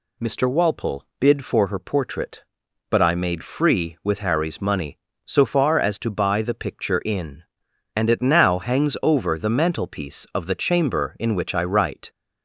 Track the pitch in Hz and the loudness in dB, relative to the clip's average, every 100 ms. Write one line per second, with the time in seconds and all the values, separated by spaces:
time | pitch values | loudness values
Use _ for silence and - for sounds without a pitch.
0 | _ _ 113 - 127 143 175 156 82 69 | _ _ -6 0 0 2 2 0 -4 -4
1 | _ _ 139 143 - 120 95 95 - 143 | _ _ 4 4 2 2 2 -2 -2 -2
2 | 131 - - - _ _ _ _ _ 104 | -2 -4 -6 -8 _ _ _ _ _ 2
3 | 87 87 90 85 - - 165 104 82 - | 4 2 -2 -4 -8 0 2 2 -2 -4
4 | 104 98 98 80 80 - 98 98 76 - | -2 -2 0 0 0 -2 -2 0 -2 -10
5 | _ _ - - 135 139 143 156 107 104 | _ _ -2 2 2 2 2 2 0 -2
6 | 113 101 98 104 110 113 104 _ - 92 | -6 -2 -2 0 -2 -4 -8 _ -4 -2
7 | - 98 80 71 - _ _ _ _ 110 | -2 -4 -6 -10 -20 _ _ _ _ -2
8 | 110 117 127 165 113 90 123 131 147 - | 0 2 2 4 4 0 -2 0 0 0
9 | 151 147 90 80 107 120 175 170 90 - | 2 2 0 -2 0 0 0 -2 -6 -6
10 | 69 - - 98 85 95 - 175 151 82 | -6 -6 -4 -6 -4 -4 0 0 2 0
11 | 69 - 117 95 82 90 90 101 85 - | -2 -2 -2 0 -2 -2 0 0 0 -4
12 | - _ _ _ | -12 _ _ _